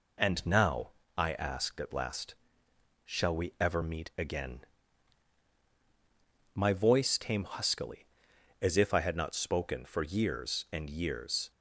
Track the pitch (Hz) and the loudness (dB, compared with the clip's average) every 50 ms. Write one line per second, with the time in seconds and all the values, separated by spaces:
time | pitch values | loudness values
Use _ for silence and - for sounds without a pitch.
0 | _ _ _ - 107 101 90 - - 85 90 107 107 82 67 60 - - - _ | _ _ _ 0 2 2 2 0 0 4 4 6 4 4 2 -2 -6 -8 -14 _
1 | _ _ _ - 82 82 76 - 76 71 65 - - - - - 71 - - 67 | _ _ _ 0 0 0 0 -4 -4 -6 -4 -4 -6 -8 -6 -8 -8 -4 -4 -4
2 | 64 64 - - - - - _ _ _ _ _ _ _ _ _ _ _ _ _ | -4 -4 -6 -10 -12 -12 -16 _ _ _ _ _ _ _ _ _ _ _ _ _
3 | _ - - - - 87 82 80 85 - - _ 85 87 87 85 82 82 82 80 | _ -10 -4 0 0 0 2 0 -2 -4 -2 _ 0 2 2 0 0 0 -4 -6
4 | 78 - _ - 85 71 - 73 67 64 64 67 - _ _ _ _ _ _ _ | -8 -8 _ -6 -4 -4 -4 -6 -6 -6 -10 -12 -16 _ _ _ _ _ _ _
5 | _ _ _ _ _ _ _ _ _ _ _ _ _ _ _ _ _ _ _ _ | _ _ _ _ _ _ _ _ _ _ _ _ _ _ _ _ _ _ _ _
6 | _ _ _ _ _ _ _ _ _ _ _ 98 98 104 98 92 107 113 123 135 | _ _ _ _ _ _ _ _ _ _ _ 2 2 2 4 6 6 6 6 6
7 | 135 - - - - - 110 104 90 - - - - - - - - 58 - - | 4 2 -2 -2 0 -2 -2 -2 -2 -4 -8 -4 -2 -2 -2 -2 -4 -8 -8 -14
8 | - _ _ _ _ _ _ _ _ _ _ _ - 92 80 98 101 - - 85 | -18 _ _ _ _ _ _ _ _ _ _ _ 0 2 4 4 4 6 4 2
9 | 78 90 82 82 78 - - - - - 90 90 87 - - 62 64 - - 85 | 2 2 -2 -2 -4 -4 -4 -6 -2 0 0 0 0 -2 -6 -8 -8 -6 -4 -4
10 | 80 73 92 107 113 92 67 60 65 64 - - - _ - 80 76 73 73 80 | -4 -2 0 0 0 0 0 -4 -6 -6 -6 -6 -6 _ -8 -6 -6 -6 -6 -4
11 | 85 80 65 62 58 - - - - - _ _ | -4 -4 -4 -6 -6 -4 -4 -4 -4 -8 _ _